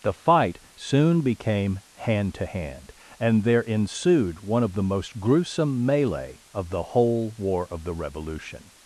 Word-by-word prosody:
The - - 0
fight - - +3 0.2
soon 160 +4 +3
became 100 -7 -1
hand 100 -5 -2
to 100 - -5
hand 80 -9 -9 0.3
and 110 -2 +3
there 120 0 +4
ensued 110 - +1
one 110 +4 0
of 110 -6 -1
the 105 - -2
most 100 +5 -3
gruesome 140 - +1
melee 125 - 0
of 95 -3 -6
the 85 - -3
whole 115 +1 +1
War 95 -3 -2
of 85 -1 -10
the 90 -1 -6
Revolution. 80 -1 -10
105 Hz, 155 wpm, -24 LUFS, 90-120 Hz, 0.3 s, there